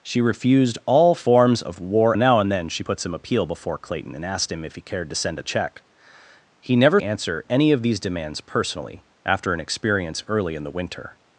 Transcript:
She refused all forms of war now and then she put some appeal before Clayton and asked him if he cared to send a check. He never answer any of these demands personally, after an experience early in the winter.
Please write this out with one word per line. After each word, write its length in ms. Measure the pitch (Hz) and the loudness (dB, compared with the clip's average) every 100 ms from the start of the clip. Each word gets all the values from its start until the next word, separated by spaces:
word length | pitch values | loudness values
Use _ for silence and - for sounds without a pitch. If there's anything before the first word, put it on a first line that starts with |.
She 200 | - 120 | -2 0
refused 560 | 120 104 127 135 127 113 | 2 2 4 4 4 0
all 280 | - 135 175 | 2 4 4
forms 480 | 170 - 120 123 120 | 4 4 6 6 4
of 180 | - 85 | -2 -10
war 380 | 90 107 113 | -2 2 4
now 260 | 101 127 117 | 4 4 4
and 100 | 101 | 2
then 180 | 98 82 | -2 -4
she 140 | - | -8
put 200 | 104 98 | -6 -6
some 140 | 92 | -6
appeal 320 | 80 - 120 82 | -8 -2 -2 -2
before 320 | 82 90 78 | -4 -6 -8
Clayton 380 | - 80 - 73 | -8 -10 -8 -10
and 80 | |
asked 280 | 87 95 - | -6 -4 -4
him 120 | 82 | -6
if 120 | 78 - | -10 -12
he 60 | |
cared 280 | - 95 80 | -10 -8 -6
to 60 | - | -6
send 220 | 92 78 | -6 -6
a 60 | |
check. 380 | - 113 85 - _ _ _ - - - _ _ | -4 -4 -4 -8 _ _ _ -20 -20 -20 _ _
He 160 | - 123 | 0 4
never 260 | 135 196 | 6 4
answer 420 | 104 107 - 80 - | 0 -4 -4 -6 -2
any 220 | 123 151 | 2 4
of 100 | 143 | 2
these 180 | 117 104 | 0 -2
demands 400 | 98 87 78 73 | -2 -4 -6 -10
personally, 640 | _ 120 - - 62 - _ _ | _ -4 -4 -6 -10 -14 _ _
after 260 | - 95 98 | -2 0 0
an 80 | 82 | -4
experience 640 | 76 - 110 101 85 80 - | -4 -4 0 0 -2 -8 -4
early 280 | 107 90 | -2 -2
in 80 | 78 | -4
the 80 | 73 | -6
winter. 460 | 85 90 - - _ _ | -6 -6 -8 -14 _ _